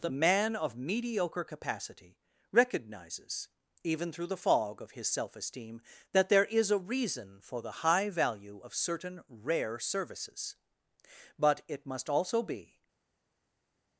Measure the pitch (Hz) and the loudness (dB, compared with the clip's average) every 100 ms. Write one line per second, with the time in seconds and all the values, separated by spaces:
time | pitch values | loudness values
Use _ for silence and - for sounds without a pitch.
0 | 165 135 160 196 220 220 151 113 135 226 | -2 4 6 6 4 0 -4 -2 -2 -2
1 | 240 220 175 180 160 151 143 107 - - | 0 0 0 -2 -6 -4 -4 -4 -8 -14
2 | 90 _ _ _ _ 208 247 165 110 101 | -20 _ _ _ _ 4 6 0 -4 -12
3 | 85 - - - - _ _ _ 165 156 | -10 -12 -8 -10 -10 _ _ _ -2 -2
4 | 170 160 170 185 202 139 104 107 110 127 | -2 -4 -6 0 4 4 4 -6 -12 -6
5 | 110 - 110 110 - 131 113 117 - - | -4 -2 -4 -8 -10 -10 -10 -12 -16 -20
6 | _ 190 190 196 196 226 196 202 185 262 | _ 2 6 4 6 2 4 0 0 -4
7 | 233 131 98 98 - 123 110 - 160 180 | -2 -4 -10 -18 -8 -8 -6 0 4 4
8 | 208 170 135 107 101 101 120 - - 170 | 2 0 0 0 -10 -14 -10 -4 -2 -2
9 | 180 180 - 113 117 165 113 113 - 196 | -6 -12 -16 -10 -2 0 0 -4 -4 -4
10 | 139 101 - - - - _ _ _ _ | -4 -10 -12 -10 -12 -12 _ _ _ _
11 | - - - - 147 147 - 143 135 131 | -20 -20 -20 2 2 2 -4 -8 -6 -8
12 | - 147 185 233 185 117 85 _ _ _ | 0 0 2 0 0 -8 -10 _ _ _
13 | _ _ _ _ _ _ _ _ _ | _ _ _ _ _ _ _ _ _